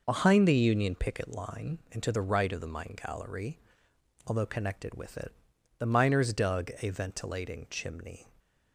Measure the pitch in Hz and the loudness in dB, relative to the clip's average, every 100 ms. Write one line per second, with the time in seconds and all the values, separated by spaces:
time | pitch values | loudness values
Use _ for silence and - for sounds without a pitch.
0 | - 120 190 202 190 131 117 107 101 92 | -2 4 6 8 8 6 6 4 2 0
1 | - - - 98 95 104 117 160 _ 113 | -4 -4 -10 -8 -8 -8 -8 -8 _ -4
2 | 123 110 95 101 95 90 82 78 - - | -2 -2 2 2 2 -2 -8 -8 -10 -10
3 | - 78 87 95 107 - _ _ _ _ | -8 -8 -8 -8 -8 -10 _ _ _ _
4 | _ _ - 113 104 - 98 - - - | _ _ -4 -2 0 -2 -4 -4 -10 -10
5 | - - - _ _ _ _ _ 117 117 | -12 -10 -12 _ _ _ _ _ 0 4
6 | 135 139 120 107 98 92 87 - 104 92 | 4 4 2 2 2 2 -4 -6 -6 -4
7 | 92 - 95 90 87 82 87 - - 82 | -6 -6 -8 -6 -6 -10 -10 -8 -8 -10
8 | 90 90 - _ _ _ _ | -12 -16 -20 _ _ _ _